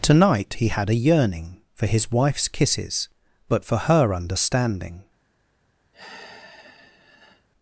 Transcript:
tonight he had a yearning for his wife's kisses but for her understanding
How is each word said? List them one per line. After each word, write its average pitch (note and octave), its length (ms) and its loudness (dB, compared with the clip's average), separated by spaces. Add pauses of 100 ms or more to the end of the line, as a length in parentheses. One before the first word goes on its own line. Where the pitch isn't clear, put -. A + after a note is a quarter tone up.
tonight D3+ 540 4
he A2+ 160 0
had G2+ 200 -2
a A2+ 60 2
yearning A2+ 680 0 (140)
for - 100 -4
his G#2 260 0
wife's C3 360 0
kisses - 600 -2 (400)
but A#2 160 0
for A2+ 140 -2
her C#3+ 340 2
understanding F2+ 920 -4 (2500)